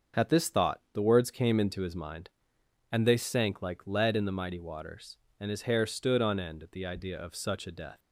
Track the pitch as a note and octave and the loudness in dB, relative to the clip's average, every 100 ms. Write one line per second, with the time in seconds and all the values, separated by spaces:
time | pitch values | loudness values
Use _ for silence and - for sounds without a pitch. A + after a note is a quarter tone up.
0 | _ - A2+ E3 - - E2 - _ - | _ -2 4 4 4 2 2 0 _ 0
1 | G#2 A#2+ A#2+ - A#2+ A2 G#2 G2 F#2 E2+ | 6 6 4 0 2 4 2 0 -6 -6
2 | D2+ D#2+ - _ _ _ _ _ _ A#2 | -8 -10 -14 _ _ _ _ _ _ 2
3 | A2+ A#2+ - B2+ G#2+ - F#2 F2+ - G2+ | 4 4 2 0 0 -2 -8 -8 -4 2
4 | A2+ G#2+ G2+ F#2+ F2+ F2 E2 D#2 D#2 - | 2 2 0 -2 -6 -8 -10 -10 -12 -16
5 | - - _ _ G2+ G#2 - A#2 A2 - | -20 -20 _ _ -8 -6 0 0 0 -2
6 | B2+ B2 A2 G2 E2+ D#2+ F#2+ F#2 F2+ F2+ | 0 2 2 0 -4 -10 -12 -10 -8 -6
7 | F#2 F2 E2+ - - F#2+ F#2+ E2 D2+ - | -8 -8 -10 -8 -6 -6 -8 -12 -14 -16
8 | _ | _